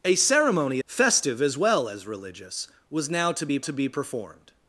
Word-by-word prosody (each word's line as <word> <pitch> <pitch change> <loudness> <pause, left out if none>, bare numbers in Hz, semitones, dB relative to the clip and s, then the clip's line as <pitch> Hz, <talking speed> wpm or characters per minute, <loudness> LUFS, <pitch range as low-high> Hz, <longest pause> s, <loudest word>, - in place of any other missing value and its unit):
A 180 0 +3
ceremony 185 - +3
festive 140 -3 +2
as 140 -2 0
well 220 +7 +2
as 100 -1 -12
religious, 95 -4 -10 0.2
was 155 -1 -3
now 170 0 0
to 165 -2 -5
be 140 -2 -2
to 155 +1 -7
be 135 -1 -3
performed. 145 0 -9
145 Hz, 180 wpm, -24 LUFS, 130-170 Hz, 0.2 s, A